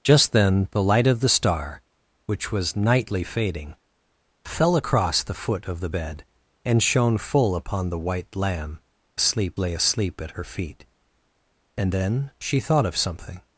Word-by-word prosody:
Just 145 +1 +7
then 95 -3 +4
the 105 - 0
light 105 +5 +4
of 130 -3 +4
the 130 +1 +2
star, 75 -8 +2 0.4
which 105 +1 -4
was 95 -6 -2
nightly 105 -3 +1
fading, 90 -6 -5 0.7
fell 170 +2 +2
across 155 - +2
the - - -8
foot - - -5
of 90 -2 -6
the 90 -2 -6
bed 80 -3 -7 0.4
and 115 -1 +2
shone 115 +1 +4
full 115 -4 +1
upon 90 +2 -4
the 85 -1 -5
white 90 +4 -6
lamb 85 -5 -4 0.4
asleep 100 -2 +1
lay 90 -3 -2
asleep 95 +2 +1
at - - -9
her - - -9
feet - - -10 0.9
and 95 -2 -1
then 110 +9 -2
she 140 - 0
thought 150 +1 +2
of - - -6
something. 90 0 -3
95 Hz, 165 wpm, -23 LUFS, 90-115 Hz, 0.9 s, Just